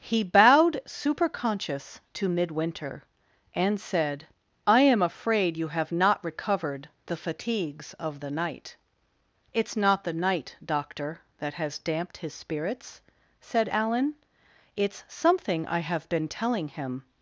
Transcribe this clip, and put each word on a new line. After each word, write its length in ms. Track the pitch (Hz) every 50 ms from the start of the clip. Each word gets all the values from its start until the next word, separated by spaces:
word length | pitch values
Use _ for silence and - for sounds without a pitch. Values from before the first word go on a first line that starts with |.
| -
He 200 | - 233 226 214
bowed 580 | 180 - 196 214 240 269 302 330 339 294 - -
superconscious 1120 | - - - - 285 294 - 349 320 330 - - 233 208 190 - - 143 139 - - - - _ _ _
to 120 | - 196
Midwinter, 760 | 185 175 175 175 165 156 156 160 165 160 - 151 139 - 143 _ _ _ _ _ _ _ _ _ _ _
and 260 | 170 180 202 208 196
said, 460 | - - - 170 156 147 143 143 - _ _ _ _ _ _ _ _
"I 160 | - 214 247
am 220 | 277 285 247 208 180
afraid 520 | 170 - - - 226 220 214 190 175 160
you 120 | 160 160
have 240 | 151 151 170 156 -
not 320 | 170 170 185 202 202 - -
recovered 640 | 165 160 - - - 202 185 - 151 139 139 147 - _ _ _
the 100 | - 170
fatigues 760 | 160 - 175 160 - - 233 233 214 180 147 143 151 - - - -
of 200 | 165 156 143 139
the 120 | 147 143
night." 460 | 143 156 175 165 131 - _ - - _ _ _ _ _ _ _ _ _ _ _ _ _ _ _ -
"It's 240 | 226 220 - -
not 260 | 220 202 196 196 190 -
the 100 | 180 160
night, 420 | 165 180 190 190 160 127 - - _ -
doctor, 560 | - 156 147 143 _ - - 147 147 165 - _ _ _ _
that 120 | 151 147 -
has 240 | - 165 147 - -
damped 380 | _ 165 156 160 175 - -
his 180 | - - 151 -
spirits," 680 | - - - 165 147 156 185 254 254 - - - - _ _ _ _ _ _ _ _
said 260 | - - - 226 220
Allan. 480 | 214 - 214 220 220 233 247 269 302 294 _ _ _ _ _ _ _ _ _ _ _ _
"It's 260 | - 202 202 - - - _
something 580 | - - - 330 370 359 - - 175 160 156
I 140 | - - 170
have 280 | 160 151 175 156 - _
been 200 | 170 160 156 156
telling 400 | - - 226 240 247 208 156 147
him. 340 | - 160 139 131 127 135 - _ _ _